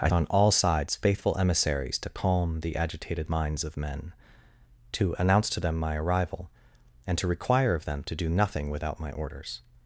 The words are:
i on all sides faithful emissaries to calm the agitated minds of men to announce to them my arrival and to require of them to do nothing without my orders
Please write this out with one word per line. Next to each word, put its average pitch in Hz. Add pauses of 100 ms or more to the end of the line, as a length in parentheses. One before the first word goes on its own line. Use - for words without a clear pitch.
i 82
on 85
all 101
sides 78
faithful 101
emissaries 80
to -
calm 87
the 78
agitated 80
minds 78
of 76
men 73 (760)
to 92
announce 95
to -
them 82
my 78
arrival 82 (580)
and 87
to 90
require 123
of 80
them 73
to 82
do 82
nothing 82
without 73
my 78
orders 69 (240)